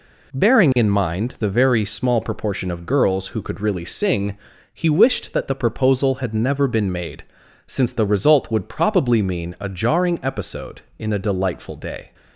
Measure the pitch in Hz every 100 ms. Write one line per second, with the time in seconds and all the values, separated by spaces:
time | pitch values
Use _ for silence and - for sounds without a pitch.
0 | _ _ _ 131 202 254 160 127 110 101
1 | 87 87 117 - 104 101 131 120 104 -
2 | 123 120 - 104 107 95 92 87 85 139
3 | 104 95 - 110 - 85 104 90 87 -
4 | 202 113 101 101 - - _ - 165 151
5 | 254 - - 156 - - 117 - 131 135
6 | 135 131 123 110 120 139 139 110 101 90
7 | 85 71 - _ _ _ - - 123 -
8 | 104 101 147 151 - 110 - - 180 196
9 | 123 117 95 87 85 87 98 90 110 160
10 | 180 170 135 120 - 73 65 - _ -
11 | 107 104 101 92 95 80 - 76 85 62
12 | - _ _